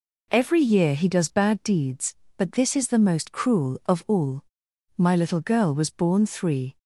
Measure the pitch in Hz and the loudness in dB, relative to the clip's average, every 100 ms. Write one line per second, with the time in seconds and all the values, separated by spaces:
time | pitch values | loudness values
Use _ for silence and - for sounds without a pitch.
0 | _ _ _ 226 254 339 254 202 160 143 | _ _ _ -2 2 0 4 4 2 2
1 | 180 175 160 208 202 214 - 185 135 131 | 0 0 0 0 0 0 -2 -2 -2 -6
2 | - - - - 185 - 254 285 247 233 | -10 -12 -20 -6 -4 -2 -2 -2 0 2
3 | 202 165 - - 254 214 131 131 - 170 | 2 2 -4 -4 0 0 0 -4 -2 -2
4 | - 202 139 135 _ _ _ _ _ - | 0 -2 -2 -6 _ _ _ _ _ 0
5 | 175 180 165 170 - 233 185 139 156 - | 2 2 0 -4 -2 0 0 0 -4 -2
6 | 170 190 214 - 175 135 131 - | 0 0 0 -2 -4 -4 -6 -12